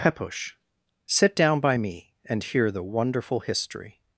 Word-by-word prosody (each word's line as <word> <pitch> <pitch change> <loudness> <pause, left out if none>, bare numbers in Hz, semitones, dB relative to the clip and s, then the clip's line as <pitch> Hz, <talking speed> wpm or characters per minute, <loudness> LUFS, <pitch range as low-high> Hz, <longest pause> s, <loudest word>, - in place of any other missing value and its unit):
Pepusch, - - -1 0.5
sit 200 0 +5
down 155 -3 +5
by 140 -3 +3
me, 100 -8 -5
and 110 -3 -3
hear 115 -5 +1
the 95 -2 -6
wonderful 115 +6 -2
history." - - -5
120 Hz, 145 wpm, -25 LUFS, 105-145 Hz, 0.5 s, sit